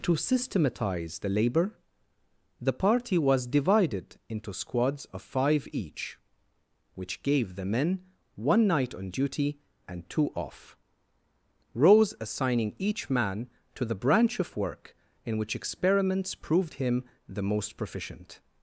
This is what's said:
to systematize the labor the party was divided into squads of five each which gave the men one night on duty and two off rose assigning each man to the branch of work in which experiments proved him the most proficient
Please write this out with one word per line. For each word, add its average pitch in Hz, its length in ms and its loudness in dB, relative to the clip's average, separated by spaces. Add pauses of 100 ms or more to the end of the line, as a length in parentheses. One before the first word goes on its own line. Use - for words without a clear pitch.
to 175 120 4
systematize 120 1040 0
the 101 120 -4
labor 123 480 2 (840)
the 127 120 0
party 202 460 2
was 135 300 2
divided 143 680 2 (120)
into 107 240 -6
squads 131 540 -2
of - 160 -10
five 143 500 0
each - 460 -8 (760)
which - 300 -8
gave 120 320 0
the 95 80 -6
men 147 400 0 (320)
one 190 320 2
night 139 260 0
on 95 160 -8
duty 143 480 -2 (300)
and 87 200 -10
two - 280 0
off - 400 -10 (1000)
rose 196 460 6
assigning 117 580 -2
each 202 320 -4
man 117 400 -2 (240)
to 127 100 -4
the 107 120 -2
branch 180 420 2
of - 180 -4
work 92 380 -6 (300)
in 110 120 -2
which 107 200 -4
experiments 190 800 -2
proved 170 380 0
him 123 280 0 (260)
the 101 140 -4
most 104 340 -2
proficient - 640 -10 (240)